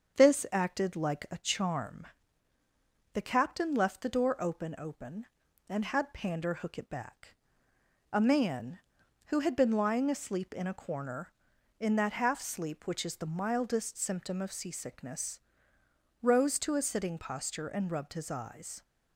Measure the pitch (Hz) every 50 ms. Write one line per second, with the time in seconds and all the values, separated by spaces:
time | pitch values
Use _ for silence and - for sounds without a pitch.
0 | _ _ _ - 262 285 285 - - - - 196 180 180 _ - 190 185 - 170
1 | 156 151 147 147 - - - 165 - - - - 196 180 165 143 110 - - -
2 | - - - _ _ _ _ _ _ _ _ _ _ _ _ _ _ _ _ _
3 | _ _ _ 208 - - - 254 277 311 - - 339 330 294 240 190 196 - -
4 | - 247 - 254 247 254 - - 175 175 160 _ 165 160 - - 156 160 147 _
5 | - 120 160 208 233 _ _ _ _ _ _ _ _ - 190 214 214 - - 269
6 | 277 - - - - 190 170 165 160 170 - - - 180 - - - _ - 131
7 | 117 - _ _ - - _ _ _ _ _ _ _ _ _ _ _ _ _ _
8 | _ _ - 208 214 240 285 302 247 180 139 120 107 123 170 - _ _ _ _
9 | _ _ _ _ _ - 302 302 277 339 254 269 262 233 220 214 208 208 226 247
10 | 269 285 285 - - - 202 185 190 _ - - 180 185 185 - - - 156 139
11 | 139 139 120 139 165 - _ _ _ _ _ _ _ _ _ _ 220 220 220 214
12 | 208 208 - 226 240 240 277 - - - - - 165 156 151 _ - - 175 -
13 | - 170 - _ 170 160 160 175 190 220 240 240 254 214 233 220 - - - -
14 | - - 190 180 - - 180 185 190 190 - - - 185 - - - 123 - -
15 | - 127 135 - - - - - _ _ _ _ _ _ _ _ _ _ _ _
16 | _ _ _ _ - 240 240 247 269 294 - - - - 294 285 277 - - 208
17 | 190 175 165 160 - - - 151 - - - - 156 - - 202 196 175 165 147
18 | 143 - - 165 156 - 160 127 113 113 - 131 - - - - _ _ _ _
19 | _ _ _